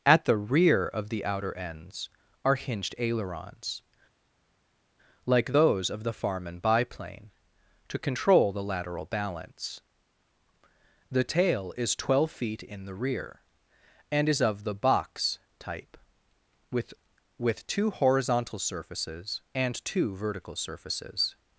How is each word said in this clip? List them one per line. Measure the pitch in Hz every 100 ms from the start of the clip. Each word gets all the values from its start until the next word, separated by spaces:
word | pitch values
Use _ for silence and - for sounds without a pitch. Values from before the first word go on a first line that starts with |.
At | - 156
the | - 110
rear | 104 143 175 107 90
of | 107 104
the | 110
outer | 95 98 98
ends | 90 90 80 85 - - _ _ _
are | 135
hinged | 139 - 110 92 -
ailerons, | 117 117 95 82 87 110 - - _ _ _ _ _ _ _ _ _ _ _ _ _ _
like | - 123 117
those | 139 156 98 92
of | 107
the | 113
Farman | - 104 92 87 87
biplane, | 107 117 123 - 90 92 104 _ _ _ _ _ _
to | 131
control | - 127 - 180 107
the | 98
lateral | 101 95 87 87 87
balance. | 107 104 82 - - - - _ _ _ _ _ _ _ _ _ _ _ _ _
The | 127
tail | 123 165 185 113 95 120
is | 120
twelve | - - 135 156
feet | - 113 110
in | - 104 95
the | 95
rear, | 131 110 60 - _ _ _ _ _ _ _
and | 147 151
is | 147
of | 117 104
the | 104
"box" | 101 131 110 80 - - - _ _
type, | - 85 - - _ _ _ _ _ _ _
with | 123 - - _ _ _ _
with | 120 107 -
two | - 214
horizontal | - 131 135 127 123 120 101
surfaces | - 87 - 90 - 82 98 - _
and | 131 127 120
two | - 196 127 95
vertical | 107 95 - 76
surfaces. | - 80 80 - - - - - _